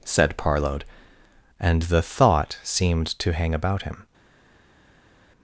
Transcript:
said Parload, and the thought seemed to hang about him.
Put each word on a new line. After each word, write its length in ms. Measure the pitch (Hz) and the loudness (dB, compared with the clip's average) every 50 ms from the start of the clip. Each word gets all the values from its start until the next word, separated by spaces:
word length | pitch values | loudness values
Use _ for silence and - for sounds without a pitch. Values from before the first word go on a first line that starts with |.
| - | -10
said 320 | - - - 78 76 - | -2 2 2 2 2 0
Parload, 480 | - - 80 73 73 73 69 69 73 - - - - - - - _ - _ _ - _ _ _ _ | -2 -2 0 0 0 0 -2 -4 -6 -10 -12 -20 -20 -20 -20 -20 _ -20 _ _ -20 _ _ _ _
and 240 | - 87 82 82 82 | 0 2 2 2 2
the 180 | 85 87 80 | 2 0 0
thought 560 | - - - - 135 117 85 73 - - - - - | 0 -2 2 4 4 4 6 2 0 -4 -10 -14 -10
seemed 440 | - - - 92 87 85 82 80 - - _ | -8 -4 -2 0 0 0 0 -2 -4 -6 _
to 140 | - 95 80 | -4 -2 -2
hang 200 | 80 85 82 80 | 0 -2 -2 -2
about 300 | 78 80 92 98 95 - | -2 -2 -2 -4 -4 -6
him. 240 | - - - - _ _ _ _ _ _ _ _ _ _ _ _ _ _ _ _ _ _ _ _ _ _ _ _ _ _ _ | -8 -12 -12 -18 _ _ _ _ _ _ _ _ _ _ _ _ _ _ _ _ _ _ _ _ _ _ _ _ _ _ _